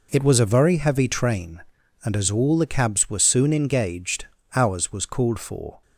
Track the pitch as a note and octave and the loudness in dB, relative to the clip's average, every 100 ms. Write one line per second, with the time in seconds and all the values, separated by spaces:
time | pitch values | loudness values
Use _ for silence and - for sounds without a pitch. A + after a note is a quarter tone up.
0 | _ C#3 C3+ B2 A2 A#2+ D#3+ E3+ D3 C3+ | _ 0 4 4 4 4 4 2 0 0
1 | B2+ - A#2+ G#2 E2+ E2 - _ _ _ | -2 0 -2 -2 -6 -16 -20 _ _ _
2 | A#2 G#2 G2+ G#2+ C3+ E3 D#3+ C#3 A#2+ G2+ | -4 -2 0 0 0 0 0 0 0 0
3 | - G#2 - B2+ C#3+ D3+ C#3+ C3 G2+ F2 | -4 0 2 2 2 0 0 0 -2 -6
4 | F2+ - - _ _ C3 A#2+ F2+ - G2+ | -8 -8 -10 _ _ 0 0 0 -6 -6
5 | - - A#2+ G#2+ - F#2+ - - _ | -6 -2 -2 -2 -8 -12 -12 -16 _